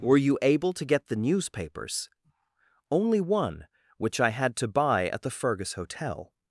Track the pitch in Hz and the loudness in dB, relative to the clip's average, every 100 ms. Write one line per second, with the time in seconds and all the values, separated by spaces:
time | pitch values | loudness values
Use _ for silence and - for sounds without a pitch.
0 | 113 143 139 139 131 151 180 180 143 143 | 6 4 6 2 4 2 0 -4 0 -2
1 | _ 110 117 190 - - 80 - - - | _ -2 0 0 -2 -8 -10 -10 -8 -8
2 | - _ _ _ _ _ _ _ _ 160 | -10 _ _ _ _ _ _ _ _ 0
3 | 226 220 175 208 120 78 78 _ _ _ | 2 2 2 0 0 -6 -16 _ _ _
4 | 110 - 117 113 131 120 117 117 147 104 | -2 2 0 2 -2 -2 -2 0 2 2
5 | 90 - 135 - 127 98 95 - 85 - | 0 -4 -8 -4 -4 -2 -6 -8 -10 -8
6 | 147 73 - _ _ | -6 -6 -10 _ _